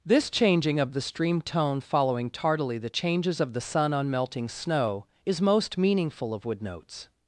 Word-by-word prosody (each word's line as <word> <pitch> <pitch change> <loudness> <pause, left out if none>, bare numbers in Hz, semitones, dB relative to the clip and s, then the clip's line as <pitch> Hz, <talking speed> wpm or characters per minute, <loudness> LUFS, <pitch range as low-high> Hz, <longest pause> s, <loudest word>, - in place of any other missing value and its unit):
This 265 +7 +4
changing 170 -9 +4
of 135 -2 0
the 140 - -2
stream 165 +5 -1
tone 145 -5 0
following 130 -3 0
tardily 150 -8 -1
the 115 +1 -7
changes 175 +5 0
of 135 -7 -1
the 125 - -3
sun 150 +4 0
on 140 0 0
melting 125 -2 -2
snow 115 - -2 0.2
is 190 -2 -1
most 205 0 +3
meaningful 180 - +1
of 110 -1 -8
wood 110 -2 -5
notes. 90 -6 -11
145 Hz, 180 wpm, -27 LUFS, 120-170 Hz, 0.2 s, This